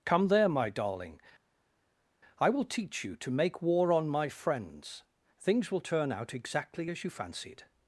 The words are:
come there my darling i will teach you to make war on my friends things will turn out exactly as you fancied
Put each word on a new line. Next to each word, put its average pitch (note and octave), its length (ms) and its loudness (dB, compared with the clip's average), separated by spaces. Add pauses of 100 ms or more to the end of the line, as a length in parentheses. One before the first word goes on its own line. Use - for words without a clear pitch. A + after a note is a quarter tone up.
come F#3 220 4
there G#3 220 6
my C3 200 2
darling F#2 520 -6 (1160)
i D3 100 6
will B3+ 160 2
teach - 380 -6
you F#2+ 140 -8
to - 140 -8
make D#3 320 0
war F3 300 4
on D#3+ 160 4
my D3 200 0
friends G2 720 -6 (360)
things G#3+ 320 0
will F#3 100 0
turn D3+ 300 0
out A2+ 240 -6
exactly D3+ 560 -4
as E3+ 160 -8
you F#3 60 -4
fancied - 540 -12 (240)